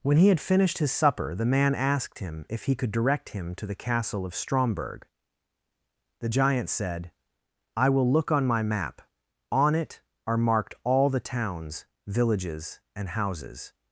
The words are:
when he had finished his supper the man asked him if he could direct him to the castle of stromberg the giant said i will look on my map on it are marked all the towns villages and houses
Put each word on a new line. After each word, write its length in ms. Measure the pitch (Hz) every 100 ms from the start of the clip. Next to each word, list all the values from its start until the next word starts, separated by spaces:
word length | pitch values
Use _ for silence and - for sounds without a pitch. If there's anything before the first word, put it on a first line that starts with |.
when 140 | 139 147
he 120 | 196
had 100 | 180
finished 400 | - 190 190 -
his 120 | 147
supper 440 | - 147 - 71
the 100 | 87
man 300 | 113 135 139
asked 420 | 98 135 143 - -
him 280 | 92 78 78
if 160 | 113
he 120 | - 131
could 160 | 117
direct 380 | 113 120 143 -
him 240 | 101 87 90
to 100 | 98
the 100 | 101
castle 500 | - 120 110 101 92
of 80 |
stromberg 720 | - - 135 127 95 60 52 - _ _ _ _ _ _ _ _ _ _ _
the 100 | 117
giant 420 | 120 135 131 -
said 420 | - 95 85 85 _ _ _ _ _ _ -
i 140 | 135
will 220 | 135 127
look 180 | 147 -
on 160 | 147 131
my 160 | 113
map 400 | 110 107 76 - - _ _ _ _
on 240 | 123 147
it 280 | 160 160 - _ _ -
are 100 | 117
marked 380 | 117 110 - -
all 260 | 127 131 139
the 100 | 131
towns 640 | - 123 110 85 80 76 - _ -
villages 720 | 104 117 104 92 78 78 - _
and 140 | - 95
houses 680 | 110 101 85 60 62 - _ _